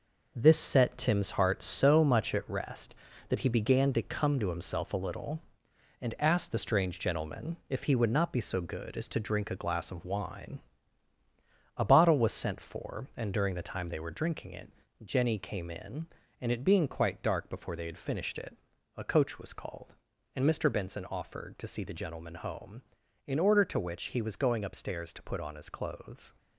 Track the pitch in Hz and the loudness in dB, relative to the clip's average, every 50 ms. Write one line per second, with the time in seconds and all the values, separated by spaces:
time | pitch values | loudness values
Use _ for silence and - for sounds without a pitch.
0 | _ _ _ _ _ _ _ 120 113 156 160 - - - - 135 127 - - - | _ _ _ _ _ _ _ 6 8 8 10 10 8 8 8 6 6 4 2 0
1 | - - 107 101 101 - - - 95 92 95 - - - - - - 139 151 160 | 2 4 4 4 2 2 2 4 2 2 2 2 4 4 4 6 6 6 6 6
2 | 156 143 127 113 - - - 101 - - 98 95 - - - - - - - - | 6 6 4 4 2 0 -2 -2 -2 -2 -4 -4 -4 -6 -6 -6 -6 -6 -8 -20
3 | - - - - - - 127 107 - 127 117 117 107 - 127 131 139 139 123 123 | -20 -20 -20 -20 -4 -2 -2 0 2 2 2 2 4 4 4 4 4 2 2 0
4 | - - - - - 147 143 131 107 92 82 87 - - - 82 82 - - 95 | -2 -2 -4 0 0 2 2 2 0 -2 -2 0 0 0 0 0 -2 -2 -4 -4
5 | 95 90 87 95 - - 156 165 - _ _ _ _ _ _ _ _ _ _ _ | -2 -4 -4 -6 -6 -6 -6 -8 -8 _ _ _ _ _ _ _ _ _ _ _
6 | 127 120 110 - 151 156 170 180 - - - 113 - - 117 101 95 92 87 - | -6 -6 -4 0 0 2 2 2 0 0 2 0 0 2 2 0 0 0 -4 -2
7 | - 92 85 82 80 80 85 - - 156 170 - _ _ 135 - - - 139 117 | -2 -2 -2 -2 -4 -4 -6 -6 -6 -6 -6 -8 _ _ -6 -4 0 2 2 2
8 | 120 107 117 147 170 - - 123 - - - 92 87 85 - 90 - - - 117 | 4 2 2 0 0 0 0 -2 0 0 0 -2 -2 -4 -8 -8 -8 -8 -4 -4
9 | 113 - - 113 110 - 107 104 104 - 98 - - 87 87 85 - - 90 87 | -4 -2 -2 -4 0 0 -2 -2 -2 -4 -6 -4 -2 -2 -2 0 -2 -4 -6 -8
10 | - 90 95 104 95 85 92 98 - - 143 139 - _ _ _ _ _ _ _ | -4 -4 -4 -4 -4 -6 -10 -12 -10 -10 -12 -12 -12 _ _ _ _ _ _ _
11 | _ _ _ _ _ _ _ _ _ _ _ _ _ _ _ - 113 104 139 151 | _ _ _ _ _ _ _ _ _ _ _ _ _ _ _ -4 4 6 8 8
12 | 175 175 156 135 117 110 - - - 110 98 104 - - - - - - - - | 8 6 6 4 4 4 4 4 4 2 -2 -6 -12 -12 -10 -10 -10 -8 -8 -10
13 | 131 - - - 117 101 98 110 98 98 92 87 - - - 95 87 85 85 80 | -10 -10 -8 -6 -4 -2 0 0 0 0 -2 -4 -6 -6 -6 -6 -6 -4 -6 -6
14 | 80 82 82 - - 170 165 - - 87 87 - - - _ _ _ _ _ _ | -6 -8 -6 -4 -4 -4 -4 -6 -8 -12 -12 -12 -14 -16 _ _ _ _ _ _
15 | 113 107 - 127 123 120 110 101 - - 110 92 85 85 85 85 - - 113 151 | -12 -2 0 0 2 2 0 -2 -4 -6 -6 -6 -6 -6 -8 -10 -10 -10 -10 -10
16 | 165 _ - _ _ _ _ _ 131 117 123 117 135 185 202 190 160 127 - - | -10 _ -16 _ _ _ _ _ -2 -2 -2 0 2 2 4 4 2 0 0 0
17 | 113 101 90 - - 113 98 87 - - - - - - 85 80 85 85 82 - | 0 0 0 -2 -2 0 0 0 -2 -6 -12 -8 -6 -8 -6 -6 -6 -8 -8 -8
18 | - - 123 95 82 - - - - - - _ _ _ _ _ _ _ _ - | -6 -4 -4 -4 -4 -6 -8 -8 -10 -12 -14 _ _ _ _ _ _ _ _ -10
19 | 104 - - 160 143 - - - - - - - - - - - - - - _ | -8 2 2 2 2 2 -2 -10 -8 -8 -8 -6 -8 -10 -10 -12 -16 -18 -20 _
20 | _ _ _ _ _ _ _ 131 131 147 156 - - 143 110 110 95 92 - 104 | _ _ _ _ _ _ _ 0 2 2 2 4 2 2 2 0 -4 -2 -6 -8
21 | 90 - - 92 87 - - - - 95 101 - - 110 - - 98 95 87 82 | -6 -6 -6 -6 -6 -8 -10 -12 -12 -12 -12 -6 -4 -4 -2 -2 -4 -6 -6 -8
22 | 95 82 82 82 82 82 82 90 - 98 82 - - - 101 123 _ _ _ _ | -8 -8 -8 -8 -10 -10 -10 -8 -8 -8 -8 -8 -12 -14 -16 -16 _ _ _ _
23 | _ _ _ _ _ - 135 147 180 202 214 208 190 - - 120 90 87 85 - | _ _ _ _ _ -4 -2 2 2 4 4 4 2 2 0 -2 -2 -2 -6 -6
24 | - - - 127 107 110 - - 139 123 120 113 104 92 - - - - 92 85 | -10 -4 -4 -2 -2 -2 -2 0 0 0 0 0 -2 -2 -4 -4 -2 -2 -4 -4
25 | 82 - - - - - 98 90 80 76 76 73 73 - - - - 80 76 - | -4 -6 -6 -8 -6 -6 -6 -4 -4 -6 -8 -6 -6 -6 -4 -4 -6 -6 -6 -8
26 | - - 120 - - - - _ _ _ _ | -12 -14 -12 -10 -10 -12 -12 _ _ _ _